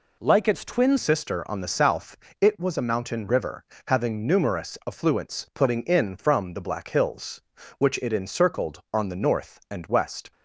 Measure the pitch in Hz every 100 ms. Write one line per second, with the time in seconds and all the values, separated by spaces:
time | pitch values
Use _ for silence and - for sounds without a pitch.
0 | _ _ 120 196 208 180 - - 262 277
1 | - 156 - 90 - 101 90 - 143 80
2 | - - - _ 208 208 180 151 120 117
3 | 117 113 101 123 90 57 _ - - 127
4 | 117 107 113 190 131 90 - - - -
5 | 160 113 78 - - - 127 117 120 175
6 | 104 92 151 131 92 87 90 82 - 147
7 | 90 57 - - _ _ - - 139 -
8 | 120 107 95 - 175 175 82 76 _ 110
9 | 101 90 135 92 - - _ 95 85 113
10 | 80 - - _